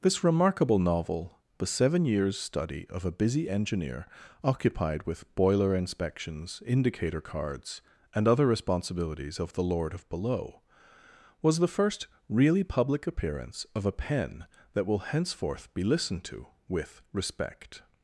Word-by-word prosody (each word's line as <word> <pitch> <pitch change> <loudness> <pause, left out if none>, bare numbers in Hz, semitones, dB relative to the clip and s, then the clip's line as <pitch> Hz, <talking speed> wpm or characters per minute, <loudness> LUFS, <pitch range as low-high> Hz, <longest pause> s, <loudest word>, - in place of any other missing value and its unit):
This 185 +1 +4
remarkable 170 - +5
novel, 85 -1 0 0.2
the - - -2
seven 165 +8 +4
years' 100 -5 +2
study - - -5
of 90 +1 -7
a 90 - 0
busy 115 - +1
engineer 95 - -2 0.3
occupied 75 -1 0
with 80 +1 -8
boiler 95 0 +5
inspections, 85 -2 -5
indicator 125 -11 +1
cards 75 -3 -7 0.3
and 105 +1 +2
other 120 +5 +7
responsibilities 90 - -1
of 85 - -4
the 90 - -1
Lord 85 -3 -1
of - - -12
Below, 110 +8 -4 0.8
was 155 +1 +5
the 175 +1 +5
first 205 +3 0 0.2
really 150 - +6
public 140 0 +1
appearance 75 - -5
of 105 -2 -2
a 100 - +3
pen - - -3 0.3
that - - 0
will 105 -2 -1
henceforth 170 +4 -2
be - - -3
listened - - +1
to - - -11 0.2
with - - -5
respect. - - -6
100 Hz, 140 wpm, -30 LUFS, 85-135 Hz, 0.8 s, other